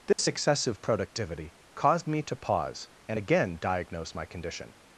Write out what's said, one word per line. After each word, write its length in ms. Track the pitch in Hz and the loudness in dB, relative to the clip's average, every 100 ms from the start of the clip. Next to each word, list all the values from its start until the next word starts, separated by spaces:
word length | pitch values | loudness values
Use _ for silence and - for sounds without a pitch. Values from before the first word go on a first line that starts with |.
| - | 2
This 220 | - 170 | 2 4
excessive 540 | - - 143 - 104 | 2 2 4 2 -2
productivity 720 | - 107 95 - 95 80 80 - - | 0 0 0 -4 -6 -6 -10 -14 -18
caused 320 | - 143 170 160 | 2 4 4 0
me 160 | 156 | -4
to 140 | 147 123 | -2 -6
pause 520 | - 95 69 - - - - | 0 0 0 -6 -14 -16 -6
and 100 | |
again 400 | 110 98 180 107 | -6 2 2 2
diagnose 580 | 85 98 92 85 85 80 | -2 -2 -2 -2 -8 -8
my 140 | - | -8
condition. 480 | 78 90 82 - 58 - - | -10 -8 -8 -8 -14 -18 -20